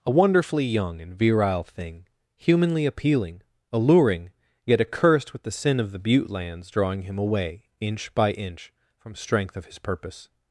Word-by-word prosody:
A 125 - +1
wonderfully 175 -2 +4
young 95 -9 -3
and 90 +2 -16
virile 100 -6 +2
thing, 85 0 -14 0.3
humanly 170 -2 +2
appealing, 130 - -1 0.3
alluring, 115 - +4 0.3
yet 120 -1 +4
accursed 155 +4 +3
with - - -13
the 110 - -8
sin 135 +4 0
of 105 -3 -4
the 100 - -11
butte 115 +3 +2
lands 90 -1 -9
drawing 95 -1 -2
him 100 +1 -10
away, 100 -1 -3
inch 105 -1 -6
by 105 -3 +3
inch, 95 -5 -11 0.3
from 110 -2 -17
strength 100 -3 -3
of - - -10
his - - -18
purpose. - - -9
105 Hz, 165 wpm, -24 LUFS, 95-130 Hz, 0.3 s, wonderfully